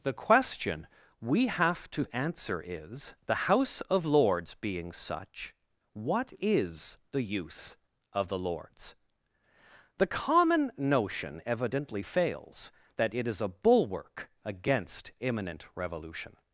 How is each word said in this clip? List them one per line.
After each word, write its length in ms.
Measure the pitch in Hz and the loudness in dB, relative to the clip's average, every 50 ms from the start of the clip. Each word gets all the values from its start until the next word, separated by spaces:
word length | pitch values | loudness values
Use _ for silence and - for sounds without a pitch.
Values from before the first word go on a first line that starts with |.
| _ | _
The 100 | 139 127 | -4 -4
question 720 | - - - 214 262 254 - - - - 101 82 78 - - _ - - _ _ _ | -4 6 6 6 6 6 2 -6 -4 -4 -4 -4 -4 -8 -16 _ -20 -20 _ _ _
we 260 | 110 117 143 220 262 | -2 0 2 2 2
have 420 | 233 - - 170 165 175 - - - | 0 2 2 2 2 2 -2 -8 -8
to 160 | - - 131 - | -4 -4 -4 -4
answer 520 | - 120 135 165 165 - - - 95 82 | -4 -4 -4 -4 -4 -6 -6 -4 -4 -4
is, 520 | 85 87 90 78 78 85 113 139 - - - _ _ | -4 -8 -8 -8 -8 -10 -12 -12 -12 -12 -14 _ _
"The 200 | - 113 - - - | -2 -2 0 4 4
House 320 | 190 254 269 - - - | 4 4 4 0 -4 -8
of 220 | - _ 185 190 160 | -2 _ 0 2 2
Lords 500 | 156 143 147 131 104 90 87 85 - - | 4 6 6 6 6 4 2 -2 -8 -12
being 380 | - - 107 92 87 85 87 | -6 -4 -4 -4 -4 -6 -8
such, 600 | - - - - 85 76 - _ _ - - - _ _ _ _ _ _ _ _ _ | -10 -10 -6 -6 -6 -6 -6 _ _ -14 -14 -14 _ _ _ _ _ _ _ _ _
what 400 | 107 107 131 185 233 262 - - - | -8 -2 -2 -2 -2 -2 -6 -8 -4
is 600 | - 214 214 147 101 85 82 78 - - - _ _ _ | 0 2 2 2 2 0 -4 -8 -10 -12 -12 _ _ _
the 100 | - 139 | -4 -4
use 560 | 123 95 104 98 82 76 - - - - - _ _ _ _ _ _ _ | -2 0 -2 -4 -4 -4 -10 -10 -10 -10 -12 _ _ _ _ _ _ _
of 160 | - 101 95 | -2 -2 -2
the 120 | 90 98 92 | 0 -2 -2
Lords?" 580 | 92 90 85 78 - - _ - - - - _ _ _ _ _ _ _ _ _ _ _ _ _ _ - - - - _ _ - | -2 -2 -4 -4 -8 -14 _ -16 -16 -16 -16 _ _ _ _ _ _ _ _ _ _ _ _ _ _ -20 -20 -20 -20 _ _ 0
The 100 | 190 - | 0 2
common 640 | - - - - 311 349 349 330 339 320 294 247 - | 2 -4 0 4 6 6 6 6 4 4 2 0 -2
notion 640 | - 139 139 143 131 104 92 - - - 73 73 82 - | -2 2 4 4 4 4 2 -4 -6 -8 -8 -8 -8 -2
evidently 560 | 120 120 110 127 113 113 139 147 - 113 101 | -2 -2 0 0 -2 -2 -2 -4 -4 -6 -6
fails, 680 | 98 - - 180 175 139 85 - - - - - - - _ _ _ _ _ | -6 0 0 2 2 2 -2 -6 -10 -14 -14 -14 -14 -14 _ _ _ _ _
that 180 | - 117 107 104 | 0 0 0 0
it 140 | 123 117 120 | -2 -2 -2
is 120 | 107 - | -2 -2
a 60 | 113 | -4
bulwark 840 | 95 90 _ - 220 247 240 156 104 95 78 - - _ - - _ _ _ _ | -4 -4 _ 6 6 6 6 4 2 -4 -8 -8 -12 _ -16 -16 _ _ _ _
against 680 | 107 101 90 - 135 139 117 87 - - - - - - _ | -8 -8 -4 0 0 0 0 0 -4 -8 -8 -10 -12 -12 _
imminent 480 | 117 127 120 107 98 90 82 80 - - _ | -4 -2 -2 -2 -4 -6 -8 -10 -14 -14 _
revolution. 600 | 95 90 87 85 80 80 80 80 - - - - _ _ _ | -6 -6 -4 -4 -6 -8 -10 -10 -10 -12 -12 -16 _ _ _